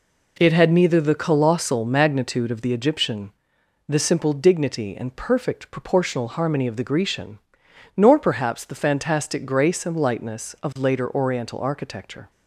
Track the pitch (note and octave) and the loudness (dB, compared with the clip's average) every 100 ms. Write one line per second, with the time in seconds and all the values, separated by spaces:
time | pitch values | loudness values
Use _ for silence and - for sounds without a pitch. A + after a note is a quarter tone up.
0 | _ _ _ - E3+ E3 E3 E3+ F3+ E3 | _ _ _ 2 4 6 6 6 4 4
1 | D3 D3 - D3+ D3+ E3 - A#2+ A2+ C3+ | 2 -2 2 4 4 2 0 -2 0 2
2 | D#3 C3+ A#2+ B2+ A#2 A2+ B2 A#2+ C3 D3+ | 2 2 -2 -4 -4 -4 -4 -2 -2 -2
3 | - G#2+ G2+ _ _ _ _ _ - D3 | -4 -6 -10 _ _ _ _ _ -4 -2
4 | - E3+ D#3 C#3+ F#3 F3 C3+ - G#2 - | 2 2 2 4 4 4 0 -4 -8 -6
5 | B2+ - - B3 - - - - - F#3 | -8 -8 -2 -2 0 -8 -12 -16 0 0
6 | - C#3 A#2 D#3+ E3 D3 B2 A2 A#2+ D3 | 0 -4 -6 -4 -2 0 -2 -4 -2 -2
7 | G3 - G2 A2 _ _ _ - - - | -2 -6 -12 -18 _ _ _ -20 -10 4
8 | G#3+ D4+ - A#2+ B2 - - C#3 D3+ C#3+ | 6 6 2 0 -4 -4 -12 -4 0 0
9 | D3+ D3+ - D3 C#3 C3+ D3+ F3+ F3+ E3 | -2 -4 -2 -8 -2 0 0 0 -6 -2
10 | C#3 A#2+ A2+ A2 - - D#3 C3+ C3 C3 | -2 -2 -8 -10 -14 -8 -8 -2 -2 -2
11 | B2+ C#3+ C3 B2 A2+ - B2+ D3+ - G#2 | -2 -2 -2 -4 -6 -6 -6 -6 -10 -12
12 | - - - _ | -14 -18 -20 _